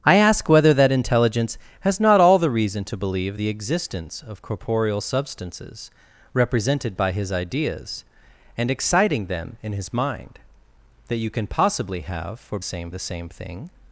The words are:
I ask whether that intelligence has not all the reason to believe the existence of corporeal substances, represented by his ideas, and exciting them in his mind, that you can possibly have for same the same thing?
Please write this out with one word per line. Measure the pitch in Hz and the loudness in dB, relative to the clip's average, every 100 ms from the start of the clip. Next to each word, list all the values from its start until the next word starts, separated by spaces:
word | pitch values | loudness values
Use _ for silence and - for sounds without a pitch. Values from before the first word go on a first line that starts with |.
I | 147 | 6
ask | 190 214 214 - | 6 6 4 6
whether | 156 151 | 6 8
that | 139 135 | 6 4
intelligence | 135 120 120 117 117 117 - - _ | 4 2 4 4 2 -4 -6 -18 _
has | 190 190 | -2 2
not | 214 208 | 4 8
all | 175 190 | 8 6
the | 165 | 4
reason | 113 107 101 | 2 0 -2
to | 95 95 | -6 -4
believe | 98 95 95 | -2 -2 -2
the | 104 107 | -2 -4
existence | 107 104 170 - 90 85 - | -4 -4 -4 -4 -8 -8 -14
of | 117 104 | -14 -16
corporeal | - 107 - 113 110 104 | -8 -8 -2 0 0 -2
substances, | - 131 143 - 90 - - 113 - _ _ _ _ | -2 -4 -4 -10 -12 -12 -16 -16 -20 _ _ _ _
represented | 127 120 120 104 143 113 | 0 2 2 0 0 -2
by | 95 95 | -2 -2
his | 92 98 | 0 -2
ideas, | 92 90 131 143 80 - - _ _ _ _ _ - | -4 -2 -4 -4 -6 -10 -14 _ _ _ _ _ -6
and | 120 | -4
exciting | 131 - 180 208 131 92 | -2 0 2 2 -2 -4
them | 87 85 - | -6 -6 -10
in | 110 | -8
his | 101 95 | -8 -6
mind, | 117 143 113 - - - _ _ _ _ _ - | -4 -4 -6 -14 -20 -20 _ _ _ _ _ -8
that | 117 | -4
you | 110 | -4
can | 113 104 | -4 -4
possibly | - 196 - 98 92 | 0 0 0 -6 -6
have | 78 87 85 113 | -6 -8 -8 -12
for | _ 104 | _ -8
same | - 90 85 | -6 -8 -8
the | 92 | -10
same | - 87 85 | -8 -8 -10
thing? | - 87 85 165 _ - | -12 -12 -12 -14 _ -20